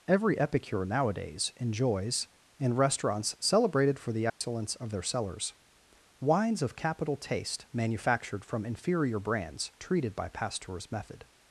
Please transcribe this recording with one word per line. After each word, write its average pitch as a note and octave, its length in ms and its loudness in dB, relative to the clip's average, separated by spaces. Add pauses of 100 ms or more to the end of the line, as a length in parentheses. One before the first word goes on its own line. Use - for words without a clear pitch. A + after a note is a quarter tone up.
Every G3 320 4
epicure B2+ 460 0
nowadays G2 720 -2
enjoys, A2+ 680 0 (320)
in B2 160 2
restaurants A#2+ 640 2
celebrated C#3+ 600 4
for - 120 -4
the A2 140 0
excellence A2+ 500 -2
of A#2+ 140 -8
their G2+ 140 -2
cellars, G#2 500 -4 (680)
wines F#3 440 2
of A#2+ 120 -2
capital D#3+ 400 -2
taste - 560 -4
manufactured A2+ 720 0
from A2 220 -4
inferior B2 540 0
brands G2 600 -2
treated C3+ 360 0
by F2 140 -4
Pasteur's - 640 -6
method. - 340 -8 (240)